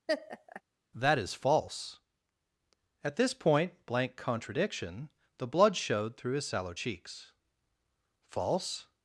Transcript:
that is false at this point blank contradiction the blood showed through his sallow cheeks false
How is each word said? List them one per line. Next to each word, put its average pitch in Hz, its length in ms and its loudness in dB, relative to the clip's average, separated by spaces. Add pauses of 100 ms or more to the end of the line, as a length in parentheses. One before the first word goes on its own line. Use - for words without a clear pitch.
(920)
that 135 240 4
is 92 160 -4
false - 640 0 (1040)
at 143 140 -6
this 247 180 2
point 165 500 2
blank 123 320 0
contradiction 117 960 -4 (280)
the 131 100 -6
blood 185 280 6
showed 110 400 -2
through 127 180 -4
his 143 120 -4
sallow 92 280 -4
cheeks - 600 -10 (880)
false - 680 -4 (180)